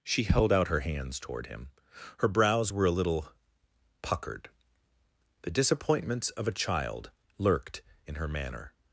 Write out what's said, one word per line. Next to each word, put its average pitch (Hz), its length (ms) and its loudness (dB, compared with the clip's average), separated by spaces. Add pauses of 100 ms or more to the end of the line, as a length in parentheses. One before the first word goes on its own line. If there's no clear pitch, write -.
She - 200 -2
held 107 280 6
out 95 160 4
her 78 140 0
hands 67 380 -6
toward 60 280 -8
him. 62 220 -14 (500)
Her 120 80 2
brows 107 460 2
were 98 140 2
a 87 60 6
little 87 400 0 (720)
puckered. - 480 -6 (920)
The - 80 -6
disappointments 135 840 0
of 110 160 -4
a 107 40 0
child 64 600 -4 (260)
lurked 95 440 0 (240)
in 76 100 -10
her 80 120 -4
manner. 65 440 -6 (200)